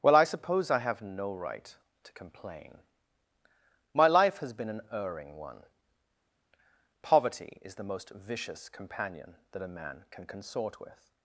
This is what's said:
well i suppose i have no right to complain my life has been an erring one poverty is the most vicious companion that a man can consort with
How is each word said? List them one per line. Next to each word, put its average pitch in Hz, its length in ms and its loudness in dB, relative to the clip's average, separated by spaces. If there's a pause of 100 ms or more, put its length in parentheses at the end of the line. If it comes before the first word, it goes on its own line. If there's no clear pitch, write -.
well 147 120 10
i 156 80 10
suppose 175 500 0
i 131 80 4
have 120 220 -2
no 98 320 -6
right 78 420 -8 (300)
to - 80 -20
complain 82 640 -14 (1160)
my 151 140 8
life 185 300 6
has 127 160 -8
been 110 160 -6
an 107 120 -6 (120)
erring 82 420 -6
one 69 280 -14 (1400)
poverty - 580 2
is 95 140 -16
the 107 80 -10
most 98 300 -8
vicious 101 560 -10
companion 90 680 -10 (160)
that 95 100 -10
a 95 60 -8
man 82 420 -12
can 92 160 -16
consort 104 540 -8
with - 320 -20 (140)